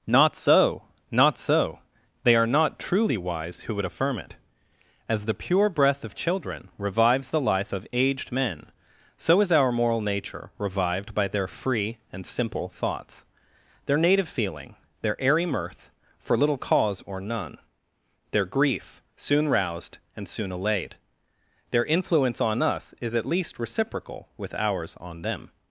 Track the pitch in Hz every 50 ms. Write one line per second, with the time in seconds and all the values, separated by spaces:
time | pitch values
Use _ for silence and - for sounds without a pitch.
0 | _ - 117 127 151 151 - - - 147 151 185 165 104 80 80 - _ _ _
1 | _ _ 117 120 135 151 - - - - 147 165 117 82 78 - _ _ _ _
2 | _ _ _ _ _ 123 117 117 113 113 127 151 160 143 - - - - 175 196
3 | 226 190 127 95 87 90 85 80 80 87 - - - - 107 101 95 101 - -
4 | 131 139 131 95 65 - - - _ _ _ _ _ _ _ _ _ _ _ _
5 | _ - 113 104 104 110 104 - - - 175 190 208 208 160 147 139 139 139 -
6 | - 107 - - - 170 180 190 139 98 82 71 - - _ - 98 101 95 113
7 | 113 117 127 135 139 - - 156 139 110 95 95 101 - - 95 107 - - 123
8 | 131 135 139 131 - - 120 131 135 110 82 76 - - _ _ _ _ _ _
9 | _ _ _ _ - - 170 196 208 165 175 151 135 127 120 120 120 117 117 113
10 | 107 104 101 101 - - - 85 - - _ - 104 95 90 98 92 87 87 95
11 | 98 - - 107 101 98 - 101 95 92 - - - 131 123 110 101 107 117 _
12 | _ _ - 95 90 - - - 120 113 - 87 87 92 - - - 107 85 65
13 | - - - - _ _ _ _ _ _ _ _ _ _ _ _ _ - 143 156
14 | 165 175 190 196 180 - - - 110 92 78 73 71 - - _ _ _ _ _
15 | - 107 - - 123 131 147 165 175 180 139 95 85 87 - - - - _ _
16 | _ _ _ _ _ - 123 113 139 147 147 127 - - 165 143 113 104 98 -
17 | - - 98 95 95 104 117 110 87 71 - - _ _ _ _ _ _ _ _
18 | _ _ _ _ _ _ - 107 98 92 - 131 147 143 104 - - - - -
19 | _ _ _ - - - 143 147 156 151 127 104 95 87 85 85 - - - -
20 | _ _ _ 110 101 - - - 107 92 92 90 95 107 107 95 76 71 - _
21 | _ _ _ _ _ _ _ _ _ _ _ _ _ _ - 120 120 - 151 180
22 | 180 - 175 151 135 123 117 - 123 110 107 120 156 147 95 80 - - - _
23 | 123 117 113 117 - 135 165 190 175 - - - 117 - - - - - - 92
24 | _ - - 101 - _ _ - 101 92 - - 107 107 101 90 82 82 - -
25 | - 90 82 82 85 107 107 73 50 - _ _ _ _